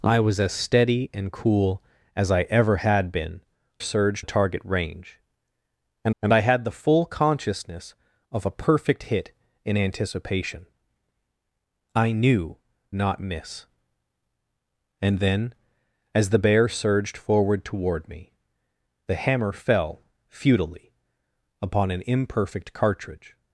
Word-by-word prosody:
I 115 +1 +5
was 110 -2 +2
as 95 -3 +2
steady 120 +5 +2
and 100 -1 -6
cool 100 -4 +1 0.3
as 100 -1 0
I 90 -2 +4
ever 110 -1 +3
had 100 -4 +2
been - - -6 0.4
surged 105 0 0
a - - -12
target 100 -3 0
range, 85 -5 -5 0.8
and 110 - +1
and 105 +1 +4
I 110 - +8
had 125 +2 +3
the 120 - -4
full 160 +3 +3
consciousness 105 - -2 0.4
of - - -5
a - - 0
perfect - - +1
hit - - -3 0.3
in 105 -1 -1
anticipation; 95 -1 -3 1.3
I 115 0 +3
knew 110 -7 +2 0.4
not 100 -1 -1
miss. 90 -5 -9 1.4
And 100 0 +1
then, 100 +5 0 0.6
as 105 -2 +3
the 115 +2 +4
bear 110 +2 +5
surged 105 -1 0
forward 105 -1 +1
toward 90 -5 -4
me, - - -18 0.7
the - - -1
hammer 120 -7 0
fell - - 0 0.3
futilely, - - 0 0.7
upon 100 -1 0
an 90 0 -4
imperfect 120 -7 -2
cartridge. - - -3
105 Hz, 125 wpm, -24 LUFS, 95-115 Hz, 1.4 s, I